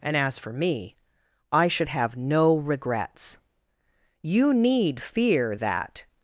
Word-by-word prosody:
And 150 0 -1
as 135 -4 +1
for 110 - -12
me, 140 - -3 0.6
I 170 - +5
should 165 -2 0
have 120 0 -2
no 155 +5 +3
regrets. 135 - -3 0.8
You 240 - +3
need 235 - +2
fear 200 - 0
that." 100 - -4
150 Hz, 125 wpm, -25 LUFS, 125-175 Hz, 0.8 s, I